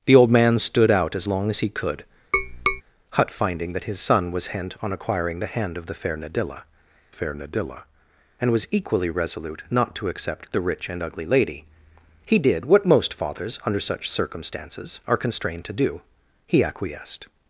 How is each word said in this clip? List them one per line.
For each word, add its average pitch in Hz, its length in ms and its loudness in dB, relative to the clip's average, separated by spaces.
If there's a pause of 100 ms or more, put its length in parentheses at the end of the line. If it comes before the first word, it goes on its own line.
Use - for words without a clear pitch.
The 135 100 8
old 123 160 10
man 117 260 6
stood 113 320 4
out 92 260 2
as 95 120 -2
long 98 240 0
as 104 100 -2
he 110 80 0
could, 76 360 -4 (1080)
hut - 180 2
finding 87 440 -4
that 90 120 -4
his 101 140 -2
son 90 320 2
was 90 160 -2
hent 92 340 -8
on 104 100 -4
acquiring 87 480 -4
the 104 60 -4
hand 95 320 -4
of 82 80 -10
the 80 80 -8
fair 80 240 -4
Nadilla 76 460 -6 (460)
fair 76 260 -6
Nadilla, 71 500 -6 (560)
and 123 120 2
was 113 180 2
equally 104 380 0
resolute 80 640 -4
not 123 240 0
to 101 140 -6
accept - 440 -6
the 104 80 0
rich 87 280 -4
and 87 140 -6
ugly 82 240 -8
lady, 101 400 0 (580)
he - 140 4
did 104 260 2
what 202 200 6
most 143 280 4
fathers, 87 520 -6
under 101 160 0
such - 280 -2
circumstances, - 1000 -6
are 120 100 2
constrained 85 480 -4
to - 80 -8
do, 98 300 -2 (440)
he 139 160 4
acquiesced. - 640 -6 (220)